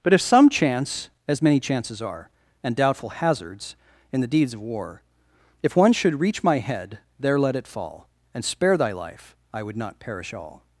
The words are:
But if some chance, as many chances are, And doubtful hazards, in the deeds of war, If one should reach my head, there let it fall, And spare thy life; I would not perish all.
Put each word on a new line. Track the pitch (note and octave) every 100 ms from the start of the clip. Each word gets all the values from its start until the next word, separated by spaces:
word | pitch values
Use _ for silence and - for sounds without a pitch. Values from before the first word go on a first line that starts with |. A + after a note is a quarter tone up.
But | F3
if | F#3
some | - B3 C#4+
chance, | - D3 B2 C#3 - - _ -
as | D3
many | D#3 C#3
chances | - C3 G#2+ G#2+
are, | A2 E2 - _ _ _
And | B2+
doubtful | A#2+ C3+ C3+ A2
hazards, | - E3+ D3 E2+ G2 - - _ _ _
in | C3
the | A#2+
deeds | D#3 C3+
of | A2+
war, | A2 A2 E2+ F2+ _ _ _ _ _ _
If | -
one | F3+ G#3
should | A#3 F#3 C#3+
reach | F#3+ -
my | F3+ C#3+
head, | A#2+ A2 F#2+ G#2+ _ _
there | C#3 C#3+
let | C#3
it | C3 -
fall, | A2 E2 D#2 _ _ _
And | A#2+
spare | - - F#3 F#3
thy | A#2
life; | F#2 E2 - - _ _
I | A2
would | G#2+ G#2+
not | G#2+ -
perish | - F#2+ E2+
all. | G#2+ D#2 - _ _